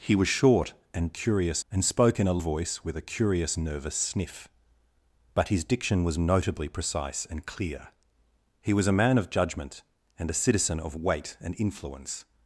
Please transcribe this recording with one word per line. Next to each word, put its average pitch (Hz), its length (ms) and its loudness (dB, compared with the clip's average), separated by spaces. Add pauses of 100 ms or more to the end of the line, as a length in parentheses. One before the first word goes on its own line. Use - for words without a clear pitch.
He 110 120 4
was 95 120 4
short 120 460 4 (220)
and 85 200 0
curious 92 540 0
and 92 140 0
spoke 117 380 4
in 95 60 4
a 90 120 2
voice 82 480 -4
with 80 100 -6
a 78 140 -10
curious 92 480 0
nervous 76 400 -4
sniff, - 500 -6 (880)
but 87 140 2
his 90 160 0
diction 98 400 0
was 80 120 0
notably 85 520 0
precise - 560 -6
and 78 200 -10
clear. 73 440 -8 (720)
He 107 120 -2
was 101 140 2
a 98 120 4
man 123 200 6
of 92 100 0
judgment, 82 540 -2 (360)
and 82 120 -2
a - 120 -2
citizen 95 380 2
of 80 140 -8
weight 80 460 -2
and 90 180 -6
influence. 69 680 -6 (180)